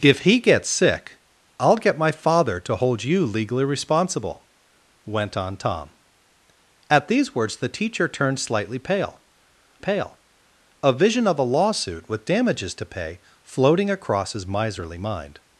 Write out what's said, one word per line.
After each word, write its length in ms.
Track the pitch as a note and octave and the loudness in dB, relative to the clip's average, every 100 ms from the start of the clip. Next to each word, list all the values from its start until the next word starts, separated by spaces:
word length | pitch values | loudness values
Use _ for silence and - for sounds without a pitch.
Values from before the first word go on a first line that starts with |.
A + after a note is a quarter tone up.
"If 200 | C#3+ C3 | 6 6
he 180 | F3+ A#3+ | 4 4
gets 280 | A3+ B2 - | 6 4 2
sick, 520 | - E3+ D#2+ - - _ _ _ - | 2 2 2 -8 -20 _ _ _ 0
I'll 160 | D3+ | 2
get 220 | A3 G#3 D3+ | 4 2 2
my 140 | D#3 | -2
father 480 | - D#3+ E3+ C3 F2+ | 0 2 2 2 -2
to 140 | - | -4
hold 280 | A2 B2+ A2+ | 0 0 0
you 220 | A#2+ F#3+ | 0 0
legally 380 | C#3 G#2+ G#2+ B2 | 0 -2 -2 -2
responsible," 840 | C#3 C#3 - D#3 F3+ C#3+ G2+ - _ _ _ _ _ _ | -2 -4 0 0 0 -4 -8 -10 _ _ _ _ _ _
went 320 | - G#2+ G#2 G#2 | -6 -4 -2 -4
on 200 | F#2 G2 | -6 -6
Tom. 340 | A2+ F2 C#2 _ _ _ _ _ _ _ _ _ _ | -4 -6 -10 _ _ _ _ _ _ _ _ _ _
At 180 | D3 C#3+ | 2 2
these 280 | B3 C#4 | -2 0
words 220 | B2+ A2 - | -2 -4 -4
the 120 | B2+ | -8
teacher 380 | - A3 - E3+ | -4 -6 -4 -4
turned 320 | - C3+ C3+ | -2 -2 -2
slightly 400 | - A2 F#2+ B2 | -2 -4 -4 -8
pale 420 | - G3 A2+ - _ _ _ _ _ _ | -4 -4 -4 -8 _ _ _ _ _ _
pale, 420 | - G3 - - _ _ _ _ _ _ | -4 -4 -4 -12 _ _ _ _ _ _
a 100 | C#3 | 0
vision 360 | B2 G3+ A#3 A3 | 4 2 2 0
of 100 | C#3+ | 0
a 40 | |
lawsuit 680 | B2+ C3+ G#3 G#3 - E2 - | 0 2 0 -2 -6 -10 -8
with 160 | G#2+ | -8
damages 500 | - G3 B3 C#3 F#2 - | -2 0 0 -2 -6 -8
to 100 | - | -10
pay 340 | - E2 F2 _ _ | -8 -10 -12 _ _
floating 480 | - - C3 F3 G3+ | -10 2 4 4 0
across 420 | G3 - G2+ F#2+ | -4 -2 -2 -2
his 140 | G#2 F#2 | -8 -6
miserly 520 | G2+ A2 F#2 E2+ E2+ | -4 -4 -6 -10 -8
mind. 420 | G#2+ F#2 D2 D2 _ | -8 -8 -10 -18 _